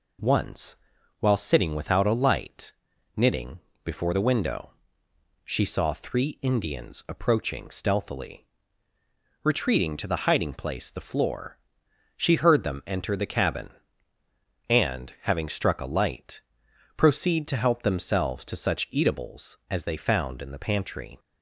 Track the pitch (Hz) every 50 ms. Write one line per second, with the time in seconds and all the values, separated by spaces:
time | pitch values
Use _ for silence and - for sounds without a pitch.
0 | _ _ _ - 101 117 139 104 55 53 52 - - - - _ _ _ _ _
1 | _ _ _ _ - 104 104 98 - - - 143 95 80 76 78 - - 95 95
2 | 98 104 113 120 131 135 98 64 - - _ - - - _ _ _ _ _ _
3 | _ _ _ 107 113 123 87 65 58 62 82 87 _ _ _ _ _ 82 - -
4 | 85 87 87 95 104 127 127 117 82 69 57 - - - _ _ _ _ _ _
5 | _ _ _ _ _ _ _ _ _ - - - 104 - - - 85 78 76 -
6 | - - - 127 131 151 - _ - 127 131 117 95 78 69 62 58 52 55 -
7 | - - - _ - - 117 107 - - - 58 52 53 - - - 104 98 104
8 | - - 76 67 65 - - - _ _ _ _ _ _ _ _ _ _ _ _
9 | _ _ _ _ _ _ _ _ _ 151 147 - - 247 240 139 90 78 76 -
10 | - 90 92 - - 165 170 127 87 73 69 - - 80 67 64 - - _ -
11 | - - - 139 135 82 58 50 - - - _ _ _ _ _ _ _ _ _
12 | _ _ _ - - - 170 139 151 170 156 123 - - 69 69 - - 95 92
13 | - - 101 92 101 - - 117 98 82 64 57 52 - - _ _ _ _ _
14 | _ _ _ _ _ _ _ _ _ _ _ _ _ - 120 120 92 67 64 64
15 | 64 64 - _ - - 92 82 78 76 - - - 98 82 - - 65 73 92
16 | 104 85 64 - _ - - - _ _ _ _ _ _ _ _ _ _ _ -
17 | - 156 139 - - 180 170 160 151 - 135 120 120 127 120 - - 107 95 87
18 | - - 107 95 78 67 64 62 - - - - - - 85 - - _ - 139
19 | 160 123 73 69 62 53 52 - - - - _ _ _ 98 87 - - 80 78
20 | - - 110 92 76 65 65 64 69 67 69 - - - 104 101 95 - - -
21 | 60 53 57 - _ _ _ _